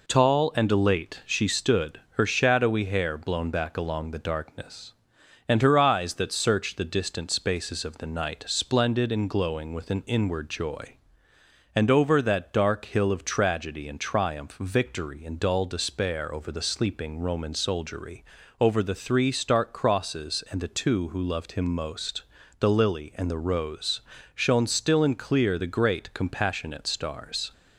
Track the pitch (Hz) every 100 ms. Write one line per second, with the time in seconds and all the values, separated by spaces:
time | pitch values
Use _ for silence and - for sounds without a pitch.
0 | - 131 131 143 156 - 107 101 101 90
1 | 80 - - - 104 - - 107 78 -
2 | _ - 107 - 127 123 120 110 98 98
3 | 85 78 87 87 85 85 80 - 82 78
4 | 80 78 82 80 - - - - - _
5 | _ _ _ - - 117 135 147 143 104
6 | 90 - 92 - - 101 - - 87 98
7 | - - 85 - 98 90 - 85 80 78
8 | 80 80 78 78 - - - 127 120 120
9 | 120 110 101 101 87 78 78 82 - 98
10 | - 117 101 80 76 - 80 69 - _
11 | _ _ _ _ _ _ _ - 107 139
12 | 143 151 117 98 - 110 101 107 - 107
13 | 98 92 - - 98 82 80 76 73 73
14 | - 110 90 73 71 - 95 123 123 -
15 | 78 71 80 82 95 92 92 87 - -
16 | 95 80 76 78 78 78 - - 117 -
17 | 80 78 90 85 78 78 - 90 78 80
18 | 76 87 - - - _ 113 107 95 92
19 | - 123 131 127 - 117 - - 123 101
20 | - 80 76 - - 95 85 - 151 107
21 | 85 92 90 82 - - 90 82 78 -
22 | - - - - - _ 107 107 107 80
23 | 76 - 90 80 87 87 78 78 - -
24 | - - - - - 120 117 - - 156
25 | 151 127 - 139 113 87 90 110 113 85
26 | - - 92 - 101 - 80 73 - -
27 | 80 69 - - - _ _